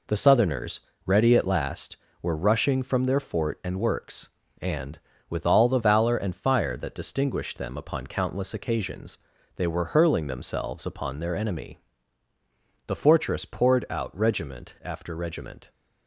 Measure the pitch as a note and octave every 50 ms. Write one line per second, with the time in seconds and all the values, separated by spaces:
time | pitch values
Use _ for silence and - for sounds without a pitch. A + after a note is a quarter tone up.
0 | _ - G#2+ - - C#3+ C#3 B2 G#2 E2+ D2 B1 A#1 - - - _ _ _ _
1 | _ F2+ F#2+ G#2 A#2 A#2 A#2+ A2+ - F#2 F#2+ E2 C#2 C#2 D#2+ - - - - _
2 | _ _ _ _ - F2 E2 D#2 E2+ G#2 A2+ - - D3 C3 C3 B2+ - - B2+
3 | C3 B2+ C3 C#3+ - - - E2 D#2 D2+ - _ - F2+ F2+ F#2+ G#2+ A2+ E2 -
4 | _ - - - - - _ _ _ _ _ _ - F#2 E2 C#2 C2+ C#2 D#2 -
5 | _ _ _ _ _ _ - E2 - F2 F#2 G#2 A#2 B2 C3 B2 G#2+ G#2+ G#2 A2
6 | A2+ A#2 A#2+ - - F#2+ F2 _ _ C3+ C3+ A#2 D#2+ C2+ B1 C#2 D#2 D2 - -
7 | E2+ - - - C#3 C#3 D#2 D#2 C#2+ - - - C2 A#1 C2 C#2+ - - - C#2
8 | B1+ - - - F2+ C#2+ - G2 F#2+ - - G#2 - - A#2 A2+ G2 F#2+ - -
9 | - - - _ _ _ _ _ _ _ _ - F2+ E2+ E2 F2 E2+ - - D3+
10 | E3+ E3+ B2 F2 D#2 C#2+ C2 B1 - - - - A1+ A#1 C2 - - F2+ - -
11 | D#2 C#2 C2+ D2 E2 F2 E2+ G2 G#2+ A2 F2+ C#2+ A1 - - _ _ _ _ _
12 | _ _ _ _ _ _ _ _ _ _ _ _ _ _ _ _ _ - - -
13 | - D3 D#3+ D#3+ - - E2+ - - - - - B2+ B2+ B2+ B2+ - - - D#2
14 | C2 - - F2+ G#2+ A#2 A2 - E2+ C2+ C2 A#1+ - - - _ - F2 D#2+ -
15 | - - E2 D#2+ E2+ E2+ - - C2+ G#1+ G1+ G1+ - - _ _ _ _ _ _
16 | _